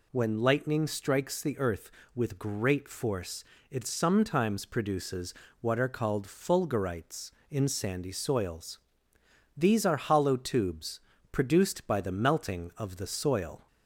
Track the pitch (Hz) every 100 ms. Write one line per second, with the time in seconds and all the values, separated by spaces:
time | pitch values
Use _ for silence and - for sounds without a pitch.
0 | _ 127 113 110 127 147 151 151 156 -
1 | - 135 135 - 156 135 131 98 - -
2 | - 123 117 92 107 104 123 143 - -
3 | 120 95 87 - - - _ 135 - -
4 | 165 202 220 147 110 98 - 123 101 95
5 | - 92 90 - - _ 117 113 127 -
6 | 110 104 101 - - 180 170 120 92 85
7 | - - - _ _ 143 139 - 104 92
8 | 92 95 - 131 92 82 - - _ _
9 | _ _ _ _ _ - 180 220 196 147
10 | - 156 143 131 127 127 95 80 - -
11 | _ _ _ - 131 165 190 - - 104
12 | 95 95 127 156 - 90 85 - 107 90
13 | 95 - 151 117 82 - _ _